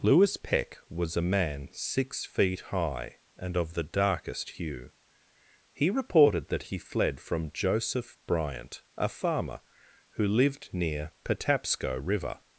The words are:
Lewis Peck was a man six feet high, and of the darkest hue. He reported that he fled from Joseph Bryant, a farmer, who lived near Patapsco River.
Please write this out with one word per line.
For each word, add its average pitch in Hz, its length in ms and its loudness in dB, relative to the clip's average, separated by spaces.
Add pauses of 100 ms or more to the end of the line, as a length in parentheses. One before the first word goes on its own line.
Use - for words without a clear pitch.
Lewis 156 320 6
Peck - 440 -2 (100)
was 82 280 -2
a 85 60 2
man 80 500 0
six - 520 -4
feet 92 360 0 (120)
high, 71 440 -2 (200)
and 90 200 -6
of 82 180 0
the 82 100 -2
darkest 92 680 -2
hue. 69 400 -6 (800)
He 165 180 0
reported 147 580 4
that 82 160 -2
he 95 140 -6
fled 82 420 -2
from 82 320 -2
Joseph - 720 -2
Bryant, 73 560 -4 (140)
a 104 140 0
farmer, 104 500 -2 (520)
who 107 140 0
lived 127 460 2
near 76 400 -2 (120)
Patapsco 80 760 -2
River. 76 380 -2 (180)